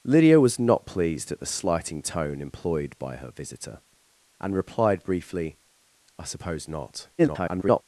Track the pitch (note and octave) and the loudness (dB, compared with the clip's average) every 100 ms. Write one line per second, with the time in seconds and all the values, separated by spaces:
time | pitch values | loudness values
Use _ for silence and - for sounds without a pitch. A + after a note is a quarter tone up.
0 | - D#3 D#3+ D#3+ B2+ - A#2 A2 - G2 | 4 6 8 8 6 4 2 2 2 -2
1 | E2+ D#2+ - - - - F#2 E2 - D#2 | -2 -2 -6 -8 -8 -4 -2 -2 -4 -8
2 | - E2+ D2 C#2+ C#2+ - F2 D#2+ C#2+ - | -6 -4 -4 -6 -10 -8 -4 -2 -4 -10
3 | C2 B1+ B1+ - C#2+ B1+ - - _ _ | -12 -12 -14 -14 -16 -14 -16 -18 _ _
4 | _ _ _ _ F#2+ F#2+ - - A2 F#2+ | _ _ _ _ -4 -4 -2 2 2 2
5 | - F2+ - F2+ D#2+ - _ _ _ _ | -2 -4 -4 -8 -8 -10 _ _ _ _
6 | _ - E2 - F2+ D#2+ - D#2 B1+ - | _ -16 -14 -10 -8 -8 -8 -10 -10 -16
7 | - - E3 - F2 F2+ G2+ A#2+ | -16 0 0 0 -4 -2 0 2